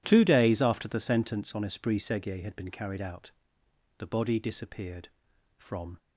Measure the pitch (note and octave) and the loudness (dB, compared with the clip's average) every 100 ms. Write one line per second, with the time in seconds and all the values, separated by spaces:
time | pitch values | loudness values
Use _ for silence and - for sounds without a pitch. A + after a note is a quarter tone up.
0 | - A3+ G3+ C#3 A#2 A2 B2+ A2+ G#2+ A2+ | 8 6 8 6 6 4 2 0 -4 -6
1 | - A#2 A2+ G#2 G2 G#2+ G#2 - A#2+ G#2 | 0 0 0 -6 -6 -6 -6 -4 -2 -2
2 | - G#2+ G2 F#2+ G2 - F#2 - G#2 F#2+ | -2 -6 -4 -8 -8 -10 -12 -8 -8 -6
3 | F#2+ F2 - _ _ _ _ _ _ _ | -8 -10 -18 _ _ _ _ _ _ _
4 | F#2 A2 A2+ A2+ - - - - F#2 F2+ | -4 -2 0 0 -2 -8 -12 -10 -10 -10
5 | - _ _ _ _ _ - F#2+ E2+ F#2 | -16 _ _ _ _ _ -10 -10 -10 -14
6 | _ | _